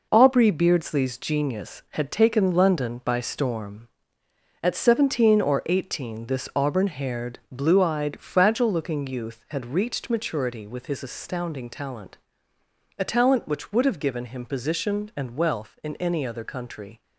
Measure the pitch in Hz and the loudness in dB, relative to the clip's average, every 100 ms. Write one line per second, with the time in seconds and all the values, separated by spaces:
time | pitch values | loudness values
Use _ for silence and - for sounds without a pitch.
0 | _ 220 262 254 226 151 170 175 - 147 | _ 6 8 8 4 4 4 4 2 0
1 | 131 - - 151 147 110 87 - _ - | 0 -4 -2 0 0 -4 -8 -14 _ -6
2 | 139 - 226 226 190 175 190 165 120 120 | -4 2 4 4 2 4 4 4 -2 -4
3 | - 123 - - 131 113 101 104 117 _ | -2 -2 -4 -4 -2 -2 -6 -12 -18 _
4 | _ _ _ _ _ _ - - 240 240 | _ _ _ _ _ _ -2 2 2 4
5 | 277 - 226 214 165 139 - 190 - - | 2 4 6 6 4 0 0 -2 -2 -8
6 | 123 110 117 131 - 139 143 175 196 135 | -6 -8 -4 -4 -2 -2 0 0 -2 -2
7 | 135 120 120 120 _ 123 147 190 175 156 | -4 -4 -6 -10 _ -2 4 4 4 0
8 | 147 - - 185 196 226 233 175 160 151 | -4 -6 -2 4 4 4 0 0 -2 -4
9 | 135 127 113 - _ 143 120 151 233 - | -2 -6 -6 -10 _ -8 -2 -2 -2 -6
10 | - 233 - 156 127 120 104 120 - 139 | -4 -4 -2 -2 -2 -4 -10 -10 -6 -6
11 | 131 - - 175 175 139 120 - 139 120 | -6 -12 -6 -4 -4 -6 -10 -8 -8 -8
12 | 98 - _ _ _ _ _ _ _ - | -12 -18 _ _ _ _ _ _ _ -8
13 | - 233 247 262 - 147 - 214 269 165 | -2 2 4 2 0 -6 0 2 2 0
14 | 139 120 120 127 120 131 127 170 208 202 | -2 -2 -6 -8 -6 -4 -2 -2 -2 -4
15 | 208 - 127 123 170 113 110 _ 156 151 | -4 -6 -6 -2 0 0 -6 _ -10 -4
16 | 175 170 127 113 113 135 123 - 101 107 | -2 -2 -2 -6 -8 -8 -8 -10 -12 -14
17 | _ | _